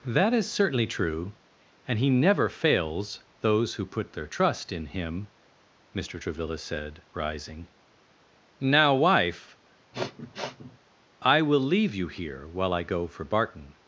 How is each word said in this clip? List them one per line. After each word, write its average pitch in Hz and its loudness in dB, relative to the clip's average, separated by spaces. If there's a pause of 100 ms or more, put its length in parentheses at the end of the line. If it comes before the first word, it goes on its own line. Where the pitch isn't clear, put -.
"That 156 2
is 226 0
certainly 135 2
true 85 -2 (520)
and 117 0
he 135 4
never 135 4
fails 95 0 (180)
those 110 2
who 98 -2
put - -6
their 78 -6
trust - -2
in 80 -6
him," 87 -6 (680)
Mister 87 -6
Travilla 82 -4
said, 76 -8 (100)
rising. 78 -8 (880)
"Now, 143 4
wife, 131 2 (1600)
I 143 4
will 147 4
leave 160 0
you 90 -2
here 73 -8
while 92 0
I 87 0
go 85 -2
for - -12
Barton." 78 -2 (100)